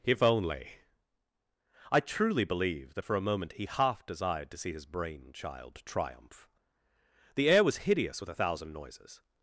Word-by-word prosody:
"If 125 0 +3
only" 90 - +3 1.2
I - - +8
truly 215 +1 +1
believe 85 -7 -3
that - - -6
for 105 - 0
a 100 +1 -2
moment 95 -6 -2
he 100 - -6
half 130 -2 +1
desired - - -4
to - - -13
see 90 - -6
his 75 -2 -12
brain 80 -4 -8
child 60 - -12
triumph. - - -7 0.9
The 140 +3 +4
air 205 +2 +10
was - - +2
hideous 205 - 0
with 100 - -11
a 85 - -9
thousand 80 -2 -2
noises. 75 -2 -15
90 Hz, 165 wpm, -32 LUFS, 80-115 Hz, 1.2 s, air